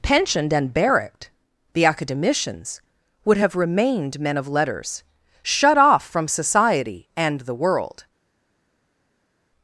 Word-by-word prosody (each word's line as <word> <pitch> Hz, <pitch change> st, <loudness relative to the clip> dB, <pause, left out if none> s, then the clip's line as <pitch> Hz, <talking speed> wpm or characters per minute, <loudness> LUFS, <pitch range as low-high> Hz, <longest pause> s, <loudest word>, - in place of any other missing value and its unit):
Pensioned 280 Hz, -, +1 dB
and 140 Hz, -5 st, -1 dB
barracked, -, -, 0 dB, 0.4 s
the 165 Hz, 0 st, +2 dB
Academicians 155 Hz, -, -2 dB, 0.4 s
would 215 Hz, 0 st, +3 dB
have 200 Hz, -2 st, +1 dB
remained 180 Hz, -, -1 dB
men 145 Hz, -1 st, -3 dB
of 140 Hz, -1 st, -5 dB
letters, 145 Hz, +2 st, -3 dB, 0.4 s
shut 290 Hz, +1 st, +4 dB
off 280 Hz, +1 st, +6 dB
from 165 Hz, -2 st, -4 dB
society 150 Hz, -, 0 dB
and 155 Hz, -4 st, -2 dB
the 125 Hz, -1 st, -8 dB
world. 185 Hz, -, -3 dB
165 Hz, 110 wpm, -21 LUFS, 145-215 Hz, 0.4 s, off